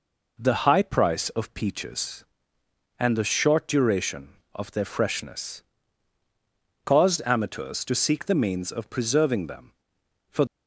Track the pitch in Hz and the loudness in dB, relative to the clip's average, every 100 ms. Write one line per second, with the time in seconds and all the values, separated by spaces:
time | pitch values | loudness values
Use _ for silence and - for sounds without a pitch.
0 | _ _ _ - 120 110 143 160 196 - | _ _ _ -2 0 4 6 4 4 2
1 | 92 82 - - 110 - 104 - - 62 | 2 2 -4 -4 -6 -4 -4 -4 -10 -8
2 | - - _ _ _ _ _ _ _ _ | -10 -12 _ _ _ _ _ _ _ _
3 | 123 110 107 - 151 156 - 147 120 95 | 0 2 0 2 4 2 2 2 2 2
4 | - 71 69 - _ - 101 107 98 - | -2 -8 -16 -20 _ -12 -6 -4 -4 0
5 | 107 - - - - - _ _ _ _ | -2 -2 -10 -12 -14 -16 _ _ _ _
6 | _ _ _ _ _ _ _ _ - 143 | _ _ _ _ _ _ _ _ 2 4
7 | 185 170 120 120 104 - 67 - - 123 | 4 2 0 0 -2 -6 -10 -10 -4 -2
8 | - 151 - 180 107 92 90 - - - | 0 -2 0 0 0 -2 -6 -8 -8 -6
9 | 113 139 156 117 80 62 64 _ _ _ | 0 0 2 0 -4 -10 -18 _ _ _
10 | _ _ _ - 190 _ | _ _ _ -2 -2 _